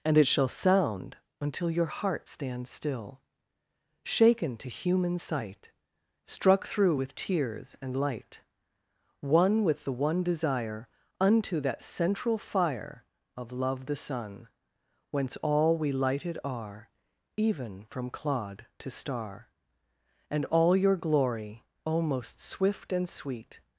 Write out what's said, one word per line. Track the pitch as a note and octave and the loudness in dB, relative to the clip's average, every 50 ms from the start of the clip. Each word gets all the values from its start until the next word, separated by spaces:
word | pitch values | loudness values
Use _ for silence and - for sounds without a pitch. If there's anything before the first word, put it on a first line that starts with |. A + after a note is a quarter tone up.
| _ | _
And | D#3 D3+ | 6 6
it | D#3 D3 | 6 6
shall | - - - C3+ | 6 4 2 2
sound, | C3 - - - F#3 F#3 G3 E3 A#2 G#2 F#2 - - - - _ _ _ _ | 0 -2 2 4 4 6 6 4 2 0 -4 -6 -10 -12 -18 _ _ _ _
until | C#3+ D3 C#3 - F3 E3+ | -6 -4 -4 -2 -2 0
Your | D#3+ E3+ E3+ | 0 0 0
heart | D3 - - - G3 D#3+ - - | -2 -2 -2 -2 -2 -2 -2 -6
stand | - - - C#3 C3 B2 B2 B2 - | -10 -8 -6 -6 -4 -4 -6 -8 -8
still; | - - - D3+ C3+ A#2+ G#2+ G#2+ C3 - _ _ _ _ _ _ _ _ _ _ _ _ _ _ _ _ | -10 -6 -4 -4 -4 -4 -6 -10 -14 -16 _ _ _ _ _ _ _ _ _ _ _ _ _ _ _ _
Shaken | _ - - - A3+ A3+ A#3 - E3+ C#3 A#2+ | _ -4 4 8 8 8 8 4 0 -4 -4
to | A2 - B2 | -6 -8 -10
human | - - - F3+ F3+ F#3 F3+ F3 F3 | -10 -4 0 2 2 2 2 0 -2
sight; | F3 - - E3 C#3 A#2 F#2+ G2 _ - - _ _ _ _ _ _ _ _ _ _ _ | -4 -2 -2 -2 -2 -2 -6 -10 _ -20 -20 _ _ _ _ _ _ _ _ _ _ _
Struck | - - - - F#3+ F#3+ F#3+ - | -10 -8 2 6 6 6 6 2
through | - - G#3 G3+ F3+ D#3 | -6 0 2 4 4 4
with | C3+ C3+ - - | 2 -2 -4 -6
tears | - - - F#3 D#3+ C3+ A#2 G#2 G#2 - - - _ | -10 -4 -2 0 0 0 0 -4 -8 -10 -14 -14 _
and | C3+ C3 B2 | -8 -4 -2
light; | C3+ C#3+ C#3+ B2 G#2+ - _ - - _ _ _ _ _ _ _ _ _ _ _ _ _ _ _ _ | -2 0 -2 -2 -4 -8 _ -20 -20 _ _ _ _ _ _ _ _ _ _ _ _ _ _ _ _
One | - C#3 D3 E3 F3+ G3 G#3+ A3 | 0 4 4 6 6 6 4 4
with | G#3+ F3 C#3+ - - | 2 2 0 0 -2
the | C#3 | -6
one | B2+ A#2+ C#3+ D3+ E3 F3+ F3+ | -2 0 0 0 0 0 0
desire | F3 F3 D#3 - D3 C3+ B2 A#2 A2 A2 A2 A2+ _ _ _ _ _ _ _ | 0 -2 0 0 0 0 0 -2 -4 -6 -8 -10 _ _ _ _ _ _ _
Unto | F#3 G3 A3 A3+ G3+ - F#3 D#3 | 4 4 4 4 2 0 -4 -2
that | C3 C3+ A2+ - - | -2 -2 -4 -4 -8
central | - - - E3+ F3 G3+ - - A#3+ A3+ G#3+ | -10 -2 0 0 0 0 0 -2 -2 -2 -2
Fire | - - - F#3+ F3+ D#3+ C3+ G#2+ F#2 F2 - - _ _ _ _ _ _ _ | -6 -2 0 0 2 2 0 -4 -8 -10 -14 -16 _ _ _ _ _ _ _
Of | B2+ B2 A#2 | -10 -10 -8
Love | B2+ B2 C3 C3 C3+ B2+ C3 | -4 -2 -2 -2 -2 -4 -4
the | C3+ D3 | -6 -6
Sun, | C#3 - - C#3 A#2+ A2+ G#2 G2+ G2 A2 - _ _ _ _ _ _ _ _ _ _ _ _ | -6 -4 -6 -4 -4 -4 -6 -10 -14 -16 -20 _ _ _ _ _ _ _ _ _ _ _ _
whence | - C#3+ C3+ B2+ - | -4 -2 -2 -2 -4
all | - - D3+ D3 D3 D#3 D#3+ E3 | -4 -2 0 2 4 4 4 2
we | D#3+ D#3 C#3+ | 2 0 -2
lighted | C3+ C3 C3 C3 C3+ C#3+ - F3 D#3+ - | 0 0 0 0 0 -2 -4 -6 -8 -4
are | - C#3 B2+ A#2 A2 G#2 G2+ G#2 G2+ _ _ _ _ _ _ _ _ _ _ | -4 -4 -4 -4 -6 -8 -12 -14 -16 _ _ _ _ _ _ _ _ _ _
Even | - G#3+ A3 G3 D3 B2+ A2 F#2+ F#2+ G#2+ _ | 0 2 2 2 0 -4 -6 -8 -10 -12 _
from | - C3 B2 B2 | -6 -6 -6 -6
clod | - - - D3+ C#3 B2 G#2+ G2 G2 - - _ _ _ | -8 -4 -2 -2 0 0 -2 -6 -10 -12 -16 _ _ _
to | - C#3 | -10 -8
star. | - - - - C3+ A#2+ A2 G#2 G2 G2+ - _ _ _ _ _ _ _ _ _ _ _ _ _ _ _ _ _ | -8 -6 -6 -4 -4 -4 -4 -6 -10 -14 -16 _ _ _ _ _ _ _ _ _ _ _ _ _ _ _ _ _
And | D3 D3+ C#3+ | -2 -2 0
all | - - E3 E3 E3+ F#3 | 2 4 4 6 6 4
your | G3 F#3+ G3 G3 | 4 4 2 2
glory, | E3+ - D#3+ D3+ C#3+ C3 B2+ A#2 A2 G#2+ G#2+ G#2 A#2+ _ _ _ _ _ | 0 0 2 2 4 4 2 0 -4 -6 -10 -12 -16 _ _ _ _ _
O | D#3 D#3+ E3+ | -2 -2 0
most | E3 D#3 C#3 B2+ A2+ - - - | 0 0 -2 -2 -4 -8 -12 -10
swift | - - - - F#3+ G3 G3+ - - - | -10 -10 -4 0 0 0 0 -2 -6 -4
and | F#3 F3+ F3+ F3 | -2 -2 -2 -4
sweet! | - - - C#3+ B2+ A2+ A2 _ - - _ _ _ | -6 -8 -6 -6 -6 -6 -8 _ -20 -20 _ _ _